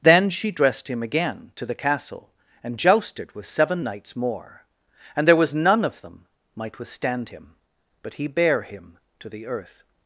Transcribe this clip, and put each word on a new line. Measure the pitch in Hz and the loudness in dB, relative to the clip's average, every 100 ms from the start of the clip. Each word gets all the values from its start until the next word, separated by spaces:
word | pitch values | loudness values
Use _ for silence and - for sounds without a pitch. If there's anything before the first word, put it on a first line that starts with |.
Then | 160 175 196 | 8 6 4
she | - 220 | -2 -4
dressed | 175 139 127 - | 2 2 2 -6
him | 120 | -6
again | 113 151 170 98 - | -4 -2 -4 -6 -16
to | - | -12
the | 117 | -8
castle, | 120 143 143 - - _ _ _ _ | -4 -2 -2 -4 -6 _ _ _ _
and | 120 117 | -10 2
jousted | 175 214 - - 87 | 4 4 2 -6 -12
with | 104 | -8
seven | 98 - 156 180 | -4 0 0 0
knights | 127 101 - | -6 -8 -8
more, | 123 123 110 - - _ _ _ _ - | -4 -4 -4 -12 -20 _ _ _ _ -8
and | - 156 | 0 4
there | 165 | 6
was | 160 | 4
none | 151 170 220 | 2 2 2
of | 170 - | 0 -6
them | 87 87 _ _ _ | -18 -20 _ _ _
might | - 113 - | -10 -10 -8
withstand | 117 - 127 123 113 | -4 -2 -2 -4 -6
him, | 82 76 _ _ _ _ _ | -14 -20 _ _ _ _ _
but | 110 | -16
he | - 143 | -8 -4
bare | 139 170 131 | 2 2 2
him | 95 101 87 _ _ _ | -2 -16 -18 _ _ _
to | 110 | -14
the | 107 110 | -12 -8
earth. | 120 90 - _ _ | -8 -8 -20 _ _